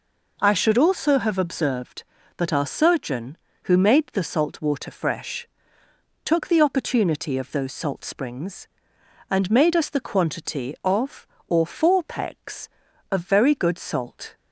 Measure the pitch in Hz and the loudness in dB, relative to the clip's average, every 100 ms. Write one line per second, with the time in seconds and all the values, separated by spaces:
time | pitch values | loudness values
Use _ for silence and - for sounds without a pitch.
0 | _ _ _ _ 202 208 - 220 330 370 | _ _ _ _ 2 2 2 4 4 2
1 | 302 277 214 190 175 - 147 127 127 - | 0 2 0 -2 -4 -2 -2 -2 -8 -16
2 | - _ _ - 170 147 143 - 320 349 | -20 _ _ -6 0 0 -2 2 2 2
3 | - 127 117 160 _ _ - 180 196 277 | -2 -6 -6 -14 _ _ 0 4 6 4
4 | - - 170 165 156 - 151 143 - - | 2 -6 -2 -2 -2 -2 -4 -4 -6 -6
5 | 147 117 - - - _ _ _ _ _ | -4 -4 -8 -12 -14 _ _ _ _ _
6 | _ _ - 330 - 330 302 269 - 240 | _ _ -2 -2 2 2 4 2 -2 0
7 | 185 151 - 131 127 143 135 - 156 139 | 2 0 -2 -4 -2 -4 -4 -4 -6 -6
8 | - - 127 123 185 - - _ _ _ | -12 -10 -8 -6 -10 -10 -20 _ _ _
9 | _ _ - 190 185 226 339 339 - 262 | _ _ -4 -2 2 4 4 2 -2 -6
10 | - 202 165 160 - 143 123 - 185 202 | -2 0 0 -2 -8 -6 -6 -4 -2 -2
11 | 269 - _ _ _ 170 160 - 320 381 | -2 -10 _ _ _ 0 0 2 2 2
12 | - - - - - - - _ _ _ | 0 -8 -8 -10 -16 -16 -18 _ _ _
13 | _ 190 175 196 262 294 170 170 - 143 | _ -6 2 4 4 2 0 -2 -4 -4
14 | 123 _ - - _ | -4 _ -20 -20 _